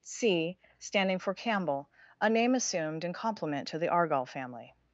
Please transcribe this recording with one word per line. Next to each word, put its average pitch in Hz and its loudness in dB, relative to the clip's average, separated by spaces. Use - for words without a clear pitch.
C 180 0
standing 190 0
for 190 -2
Campbell, 175 -2
a 214 4
name 233 4
assumed 160 -2
in 175 -4
compliment 175 -4
to 160 -6
the 170 0
Argyll 156 2
family. 123 -10